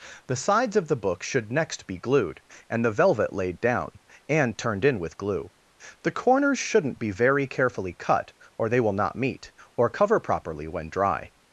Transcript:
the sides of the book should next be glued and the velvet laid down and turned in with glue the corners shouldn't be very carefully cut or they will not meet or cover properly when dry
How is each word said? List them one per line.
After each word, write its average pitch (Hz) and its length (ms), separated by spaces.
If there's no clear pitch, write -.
the 127 100
sides 208 400
of 185 120
the 156 80
book 98 260
should 113 300
next 147 340
be 95 140
glued 110 420
and 113 160
the 120 60
velvet 117 440
laid 92 280
down 113 300
and 139 300
turned 104 260
in 135 140
with 82 180
glue 98 360
the - 80
corners 269 480
shouldn't 156 400
be 107 140
very 131 340
carefully 117 480
cut - 400
or 113 100
they 120 120
will 107 140
not 98 220
meet 117 360
or 120 140
cover 208 320
properly 80 480
when 80 200
dry 92 420